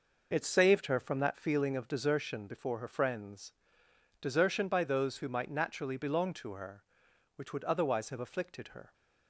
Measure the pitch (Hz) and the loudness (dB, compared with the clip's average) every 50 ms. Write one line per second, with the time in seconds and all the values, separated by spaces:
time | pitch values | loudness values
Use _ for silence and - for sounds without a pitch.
0 | _ _ _ _ _ _ 170 151 - - - 196 185 190 202 185 - - 135 123 | _ _ _ _ _ _ -2 -2 -2 4 6 8 8 8 8 6 4 0 0 0
1 | - - 143 135 139 143 - - - 170 151 147 143 139 135 131 117 - 151 123 | 2 -2 0 2 2 0 0 0 0 2 2 2 2 2 0 -2 -4 -4 -6 0
2 | 120 147 151 147 - - - 110 104 98 127 - - 135 120 110 120 113 - - | 2 2 2 2 0 -4 -8 -8 -8 -10 -12 -6 -4 -4 -4 -4 -6 -8 0 2
3 | 139 131 123 110 104 101 101 98 - - _ _ _ _ _ _ _ _ _ _ | 2 2 2 -4 -8 -10 -12 -14 -16 -18 _ _ _ _ _ _ _ _ _ _
4 | _ _ _ _ - 143 120 156 180 190 - - 202 180 196 180 170 139 135 135 | _ _ _ _ -8 0 4 4 4 4 4 0 0 2 2 0 2 2 2 2
5 | 135 135 - - - 131 123 123 127 - 143 147 165 - - - 151 135 131 131 | 2 0 -2 -6 -6 -4 -2 -4 -4 -2 -2 -2 -2 -2 -4 -8 -6 -6 -4 -4
6 | 151 143 147 165 180 190 165 - - 113 98 95 98 95 98 101 _ _ _ _ | -2 0 0 0 0 -2 -4 -8 -10 -10 -10 -8 -10 -12 -12 -16 _ _ _ _
7 | _ _ _ _ _ _ _ - - - - 143 - 160 165 160 170 139 120 110 | _ _ _ _ _ _ _ -14 -12 -8 -8 -6 -2 -2 0 0 2 2 2 0
8 | 110 - 131 117 123 - - 185 175 - - - 107 - - - - - _ _ | 0 -4 -8 -8 -8 -6 -4 -6 -6 -6 -8 -14 -14 -12 -14 -16 -18 -18 _ _
9 | _ _ _ _ _ | _ _ _ _ _